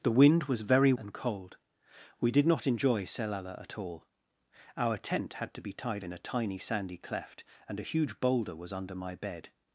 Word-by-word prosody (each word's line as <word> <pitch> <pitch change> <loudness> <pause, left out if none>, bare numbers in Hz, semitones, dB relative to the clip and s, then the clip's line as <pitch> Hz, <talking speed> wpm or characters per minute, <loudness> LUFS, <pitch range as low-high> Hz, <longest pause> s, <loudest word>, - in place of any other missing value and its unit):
The 120 - +4
wind 145 +7 +9
was 130 -5 -1
very 130 +5 +7
and 105 -4 -11
cold. 100 -7 -5 0.6
We 120 - +4
did 145 +3 +5
not 165 -2 +4
enjoy 120 -5 +3
Sellala 100 -4 -4
at - - -11
all. 85 -6 -7 0.7
Our - - +1
tent - - -3
had - - -6
to - - -9
be 100 - -7
tied 105 -6 -5
in 90 - -7
a 90 - -8
tiny 110 -2 -3
sandy 95 -2 -3
cleft, - - -8 0.2
and 105 -1 -5
a - - -5
huge 160 -3 -1
boulder 125 -8 +1
was 85 +3 -10
under 95 0 -6
my 90 0 -6
bed. 90 -4 -8
105 Hz, 195 wpm, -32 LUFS, 95-130 Hz, 0.7 s, wind